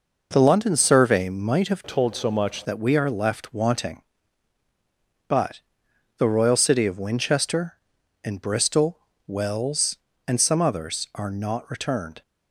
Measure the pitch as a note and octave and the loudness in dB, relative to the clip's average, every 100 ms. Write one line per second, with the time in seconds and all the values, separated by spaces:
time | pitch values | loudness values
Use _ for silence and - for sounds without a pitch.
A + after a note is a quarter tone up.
0 | _ _ _ C#3 C3+ F#3+ A3 D#3 - C3+ | _ _ _ 4 6 6 2 0 4 6
1 | A#2+ G2+ F#2 F#2+ G2+ D3 G3 G3 - - | 6 4 0 -4 -2 0 0 -4 -4 -2
2 | A#2+ - A#2+ G#2+ G2+ - - G#2+ A2+ D3 | -2 -2 -2 -2 -2 -4 -8 -4 0 0
3 | C#3+ G#2 G#2+ - - G#2 A2+ A#2+ E2+ D2+ | 0 -2 -2 -4 -12 -2 0 0 -4 -12
4 | _ _ _ _ _ _ _ _ _ _ | _ _ _ _ _ _ _ _ _ _
5 | _ _ _ C#3 G2+ - _ _ _ _ | _ _ _ 0 0 -8 _ _ _ _
6 | _ _ A#2+ A2 A#2 B2 - B2+ G#2 F#2 | _ _ 2 4 4 2 2 2 2 -2
7 | G2 A#2+ - C#3+ - E3 E3+ _ _ _ | -6 -4 -2 -2 0 -4 -6 _ _ _
8 | _ _ A2+ G2 G2+ G#2 - D3+ D#3 - | _ _ -10 -8 -4 -2 0 2 0 -4
9 | _ _ - G2 G2+ G#2+ B2+ D3 - - | _ _ -10 -6 -4 -4 -4 -2 -4 -6
10 | _ _ - B2 - D#3+ E3 F#2+ D#2 - | _ _ -4 0 2 2 0 -2 -8 -10
11 | - - G#2 G2+ G#2 A2+ - B2 - B2 | -10 -8 -6 -4 -4 -6 -8 -8 -4 -4
12 | D#2+ D#2+ _ _ _ | -6 -16 _ _ _